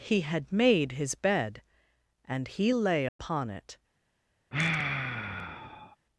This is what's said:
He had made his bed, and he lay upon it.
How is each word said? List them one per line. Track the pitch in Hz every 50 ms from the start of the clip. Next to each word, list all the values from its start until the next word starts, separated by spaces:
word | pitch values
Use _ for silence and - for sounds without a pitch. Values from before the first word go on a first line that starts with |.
| -
He | - 220 190
had | 156 147 170 160 139 -
made | 190 208 240 254 226 170 143 131 127
his | 139 147 135 -
bed, | _ - 196 202 170 113 107 104 - _ _ _ _ _ _ _ _ _ _ _ _ _
and | - 131 131 131
he | - - - 196 233
lay | 254 240 214 190 175 151 135
upon | 127 _ _ - - 165 147 131 113
it. | 98 90 _ - - _ _ _ _ _ _ _ _ _ _ _ _ _ _ _ 135 147 160 165 160 151 139 147 139 135 131 127 123 113 107 101 95 95 90 85 82 80 80 - - - - 92 - _ _ _ _